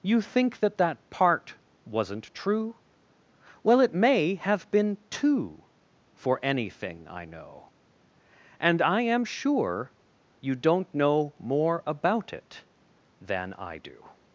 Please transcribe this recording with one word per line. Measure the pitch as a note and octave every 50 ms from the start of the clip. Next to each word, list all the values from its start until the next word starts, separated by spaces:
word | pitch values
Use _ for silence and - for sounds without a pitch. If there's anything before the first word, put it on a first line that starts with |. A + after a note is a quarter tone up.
You | - F3+ A3+ A#3
think | G3 - - B3 B3+ B3 - -
that | G#3+ G3+ G#3
that | - F3+ E3 C#3+ - _ _
part | - - F#3+ F3 E3 - - - - _ _ _ _ _ _
wasn't | A#2 G#2+ A2 G#2+ - G2+ A2 - - _
true, | - - G3 G#3 A3 A3 A3+ A#3 _ _ _ _ _ _ _ _ _ _ _ _ _ _ - - _ _
well, | G3+ A#3+ B3+
it | C4 - D#3
may | F3+ G#3+ C4 C#4 G3+ D3+ E3+ G3
have | F3 - F#3+ G#3 F#3 - _
been | - G#3+ G#3 G#3 G3+ - _ _
two | - - - D4 D4 A#3+ B2 E2+ D2+ - _ _ _ _ _ _ _ _ _ _ _
for | _ - C3 B2+ -
anything | - C#3 C#3 C3 A2+ F#2+ - - G#2+ F#2 E2 E2 D#2+
I | D2+ F2 F2+ E2+
know. | D#2+ E2 E2 D2+ C#2+ C#2 C#2+ - - _ _ _ _ _ _ _ _ _ _ _ _ _ - - - - _
And | - E3+ E3+ E3+
I | - D3+ F#3 A3
am | B3 A#3 A#3 A#3+ A#3+
sure | - - - - C#4 D4 A#3+ B2+ F2+ F2 G2 B2+ - _ _ _ _ _ _ _ _ _ _
you | - C3+ C3
don't | B2+ C3 D#3+ E3+ F#3 F#3 _ -
know | D3 C#3+ D3 D3 D3+ D3+ D3 _ _
more | - A#2 C3+ D3 D#3 E3 E3+ E3 -
about | D3+ D3+ D3 - F3+ G#3+ A#3 - - -
it | - _ _ - - - _ _ _ _ _ _ _ _ _ _ _
than | F#2+ - G2 F#2 F2+ F#2+ F#2+
I | - F#2+ F2 D#2+
do. | D#2 - C#2 C2 - - - - _ _ _